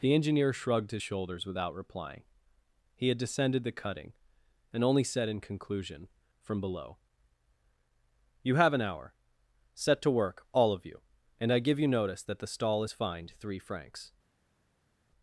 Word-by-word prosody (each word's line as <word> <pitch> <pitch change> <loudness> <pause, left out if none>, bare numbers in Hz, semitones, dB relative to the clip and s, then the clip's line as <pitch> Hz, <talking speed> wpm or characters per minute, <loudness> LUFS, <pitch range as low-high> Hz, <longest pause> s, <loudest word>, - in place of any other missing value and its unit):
The 135 +2 +6
engineer 150 -3 +5
shrugged 115 -4 0
his 105 -1 -5
shoulders 95 -4 -5
without 90 -3 -4
replying. 95 - -10 0.7
He 125 - +1
had 125 - +2
descended 130 +1 +1
the 120 - -2
cutting, - - -8 0.6
and 115 - -2
only 135 +2 +6
said 125 -2 0
in 105 -2 -4
conclusion, 100 -1 -7 0.3
from 105 -2 -4
below: 95 -2 -7 1.4
"You 130 0 +2
have 165 -1 +8
an 135 - +3
hour. 100 -7 -5 0.6
Set - - +3
to - - +5
work, - - 0
all 120 -4 +7
of 95 -3 -4
you; - - -15 0.4
and 115 +1 +1
I 125 - +6
give 145 +4 +2
you 150 - +4
notice 105 -8 +1
that - - -6
the - - -8
stall 110 -1 0
is 110 - -5
fined 85 -7 -5
three 100 -2 -7
francs." - - -11
115 Hz, 160 wpm, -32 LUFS, 100-130 Hz, 1.4 s, have